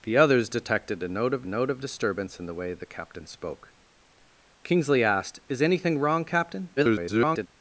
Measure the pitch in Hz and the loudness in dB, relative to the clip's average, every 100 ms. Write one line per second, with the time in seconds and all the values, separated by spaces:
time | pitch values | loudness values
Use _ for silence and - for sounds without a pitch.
0 | - 120 151 127 110 120 - 110 - 95 | 2 4 6 4 2 -4 -2 -2 -2 -6
1 | 90 95 123 131 92 107 135 131 135 - | -4 -2 -2 -2 -4 -4 -2 -4 -8 -4
2 | 110 95 98 - 87 85 90 87 - - | -4 -2 -6 -8 -10 -8 -8 -8 -12 -12
3 | 82 87 80 - 85 69 - _ _ _ | -12 -14 -16 -12 -10 -10 -16 _ _ _
4 | _ _ _ _ _ _ - 175 139 135 | _ _ _ _ _ _ 0 2 4 4
5 | 110 98 - - _ 127 156 180 175 147 | 4 2 -2 -16 _ 0 2 2 0 0
6 | 147 160 160 170 165 190 185 - 139 104 | 0 0 0 -2 -2 -8 -6 2 2 2
7 | 87 110 147 165 202 _ | 0 2 2 0 -6 _